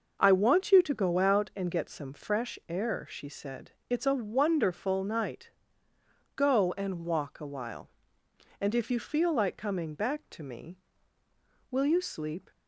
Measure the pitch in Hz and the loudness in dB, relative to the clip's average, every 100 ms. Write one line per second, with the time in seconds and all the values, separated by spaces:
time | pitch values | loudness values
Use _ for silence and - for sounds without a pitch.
0 | _ _ 196 190 214 349 - 381 359 240 | _ _ 4 6 6 4 6 6 6 0
1 | 185 175 190 202 208 - 180 170 - - | 0 2 2 2 0 -6 -2 -2 -4 -10
2 | 135 139 - 214 240 - - 175 233 175 | -12 -12 -2 -2 -2 -12 -8 -4 -4 -4
3 | - - 147 - 139 131 - _ _ 240 | -8 -12 -12 -10 -10 -10 -14 _ _ -2
4 | 269 277 208 233 302 320 202 - 190 190 | 0 -2 -2 0 2 4 2 0 -2 0
5 | 196 226 190 - - _ _ _ _ _ | 0 -2 -2 -6 -16 _ _ _ _ _
6 | _ _ _ - 285 247 185 - 196 175 | _ _ _ 0 4 4 2 0 -4 -4
7 | 170 160 143 - 147 139 117 80 - _ | 0 0 -2 -8 -8 -6 -6 -8 -12 _
8 | _ _ _ _ - - 202 240 226 247 | _ _ _ _ -20 -4 0 0 0 -4
9 | - 294 339 294 196 - 214 190 160 147 | 0 0 2 2 0 -2 -4 -2 -4 -4
10 | 226 302 _ - 143 120 147 180 _ _ | -4 -4 _ -12 -10 -10 -12 -16 _ _
11 | _ _ _ _ _ _ _ 254 277 349 | _ _ _ _ _ _ _ 0 2 2
12 | - - 156 160 - _ | 0 -6 -4 -6 -10 _